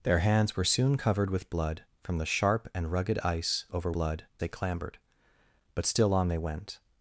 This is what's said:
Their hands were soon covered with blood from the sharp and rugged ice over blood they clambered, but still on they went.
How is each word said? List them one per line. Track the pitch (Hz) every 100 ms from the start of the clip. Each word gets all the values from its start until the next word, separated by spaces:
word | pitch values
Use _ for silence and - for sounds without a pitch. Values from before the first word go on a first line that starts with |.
Their | - 87
hands | 101 107 107 -
were |
soon | 90 - 131
covered | 143 113 101 98
with | 92 -
blood | 85 80 80 - _
from | - 85
the |
sharp | 80 - 101 110 -
and | 90 80
rugged | 90 95 110
ice | 87 85 - - -
over | 90 87
blood | 85 80 80 - _
they | 85
clambered, | - 95 85 - - _ _ _ _ _ _ _
but | - -
still | - 107
on | 95 90
they | 82
went. | 80 78 101 - _ _